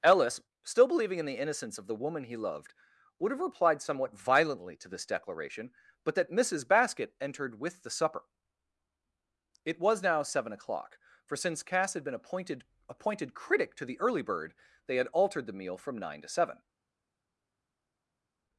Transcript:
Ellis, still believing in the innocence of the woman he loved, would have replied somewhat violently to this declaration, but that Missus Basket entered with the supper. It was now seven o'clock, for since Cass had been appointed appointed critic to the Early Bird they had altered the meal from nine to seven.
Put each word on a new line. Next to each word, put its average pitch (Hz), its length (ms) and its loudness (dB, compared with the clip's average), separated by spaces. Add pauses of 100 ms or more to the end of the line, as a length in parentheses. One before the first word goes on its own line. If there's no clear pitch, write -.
Ellis, 160 380 6 (220)
still 247 240 6
believing 220 320 0
in 156 80 -2
the 135 100 -4
innocence 117 400 -4
of 101 80 -14
the 110 100 -4
woman 143 280 -4
he 120 120 -10
loved, 90 380 -6 (460)
would 202 120 0
have 269 80 -4
replied 170 420 2
somewhat 135 360 -4
violently 127 600 2
to - 120 -20
this 90 160 -10
declaration, 92 680 -6 (320)
but 156 120 -2
that - 160 0
Missus 180 320 0
Basket 202 580 2
entered 135 380 -8
with 165 240 -6
the 120 80 -12
supper. - 320 0 (1400)
It 165 160 -4
was 202 220 2
now 165 220 2
seven 120 300 -2
o'clock, - 440 -8 (300)
for - 80 -4
since 165 260 -4
Cass 185 320 0
had 131 100 -6
been 131 120 -4
appointed 175 500 -8 (240)
appointed 190 440 -6
critic - 420 0
to - 100 -8
the 123 140 -8
Early 208 240 0
Bird 82 300 -4 (340)
they 131 80 -2
had 127 160 2
altered 165 340 2
the 107 60 -8
meal 92 260 -8
from 127 200 -10
nine 76 240 -8
to - 80 -18
seven. - 320 -2 (2000)